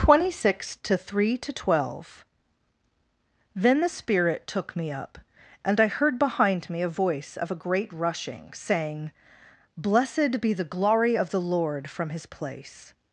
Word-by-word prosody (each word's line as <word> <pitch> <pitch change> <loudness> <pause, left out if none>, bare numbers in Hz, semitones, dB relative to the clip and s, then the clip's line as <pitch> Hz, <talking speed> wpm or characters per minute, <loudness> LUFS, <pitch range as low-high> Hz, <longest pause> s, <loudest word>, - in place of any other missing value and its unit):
Twenty 305 - +6
six 195 - -9
to 195 -3 +1
three 205 +6 0
to 285 +3 -7
twelve - - -2 1.3
Then 250 - +5
the 350 - +2
spirit 180 - 0
took 195 -3 -5
me 165 -4 -4
up, 135 - -10 0.5
and 205 +3 +4
I 220 - +7
heard 285 +5 +1
behind 205 - +2
me 170 0 -4
a 175 -2 -3
voice 170 -7 -1
of 170 - -5
a 175 -3 -7
great 185 +4 0
rushing, 170 0 -5
saying, 155 -1 -3 0.7
Blessed 250 - +2
be 220 -1 +1
the 185 -2 -3
glory 215 +7 +3
of 185 - -1
the 195 - 0
LORD 165 -5 -2
from 165 0 -5
his 165 0 -8
place. - - -12
190 Hz, 155 wpm, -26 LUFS, 170-230 Hz, 1.3 s, I